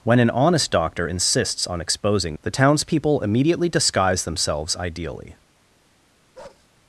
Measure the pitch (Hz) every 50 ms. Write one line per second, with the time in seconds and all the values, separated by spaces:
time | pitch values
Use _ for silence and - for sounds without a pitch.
0 | _ 113 120 123 120 113 - 117 139 170 180 - - - - 90 80 78 - -
1 | 87 78 87 90 - - - 135 101 - - - - - 90 85 78 - - -
2 | - 104 104 101 85 82 76 - - 107 - - 131 139 151 147 - - 175 147
3 | 147 151 147 123 104 104 104 120 139 165 170 160 175 170 - 165 - - - 107
4 | 95 92 95 92 - - 80 - - 95 82 73 76 - - - 90 90 80 87
5 | 82 73 58 - - - - _ _ _ _ _ _ _ _ _ _ _ _ _
6 | _ _ _ _ _ _ _ - - - _ _ _ _ _ _ _